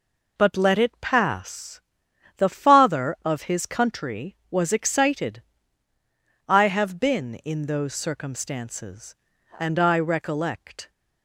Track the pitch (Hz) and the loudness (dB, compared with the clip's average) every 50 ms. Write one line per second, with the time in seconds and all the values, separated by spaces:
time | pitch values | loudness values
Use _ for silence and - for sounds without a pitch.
0 | _ _ _ _ _ _ _ - 208 202 - 196 190 196 190 202 233 240 _ _ | _ _ _ _ _ _ _ 2 2 2 2 2 2 2 4 4 0 -2 _ _
1 | - - - 240 208 151 107 92 92 - - - - - - - _ _ _ _ | -4 0 2 2 2 2 -2 -6 -10 -14 -16 -16 -16 -18 -18 -20 _ _ _ _
2 | _ _ _ _ _ - _ - 196 180 - - - 285 277 277 269 220 165 135 | _ _ _ _ _ -20 _ 0 0 0 0 0 6 8 8 8 8 6 2 -2
3 | 127 143 175 _ _ 160 156 143 - - 180 175 - - - - 240 233 - - | -2 -4 -6 _ _ -4 -4 -2 -2 -4 -4 -4 -4 -6 -2 -2 -2 -2 -2 -6
4 | - 131 110 98 131 190 _ _ _ _ 170 185 175 160 214 220 - - - 285 | -8 -8 -8 -8 -10 -12 _ _ _ _ -2 -2 0 0 -2 -2 -2 -2 0 2
5 | 269 285 277 - 156 113 104 - _ _ _ _ _ _ _ _ _ _ _ _ | 0 0 0 -2 -6 -6 -8 -12 _ _ _ _ _ _ _ _ _ _ _ _
6 | _ _ _ _ _ _ _ _ _ - 190 196 208 208 180 208 208 190 185 170 | _ _ _ _ _ _ _ _ _ 2 4 4 4 4 2 0 -2 -2 -2 -2
7 | 254 277 269 190 131 120 113 - _ 151 156 156 147 143 151 147 147 139 - - | 0 0 0 0 -4 -8 -10 -10 _ -6 -6 -4 -4 -4 -4 -4 -4 -4 -6 -6
8 | - 165 147 - - 139 127 - - - 147 123 117 110 - - 113 98 90 110 | -6 -6 -6 -6 -8 -10 -8 -10 -8 -8 -8 -8 -8 -10 -12 -14 -14 -14 -14 -16
9 | - - - _ _ _ _ _ _ _ - - 165 160 160 175 175 175 170 165 | -18 -20 -20 _ _ _ _ _ _ _ -10 -6 -4 0 2 4 4 4 4 2
10 | 160 160 170 156 - - 151 147 165 160 117 - _ - - - - _ _ _ | 2 0 -2 -2 -2 -4 -4 -4 -4 -4 -6 -8 _ -20 -20 -20 -20 _ _ _
11 | _ _ _ _ | _ _ _ _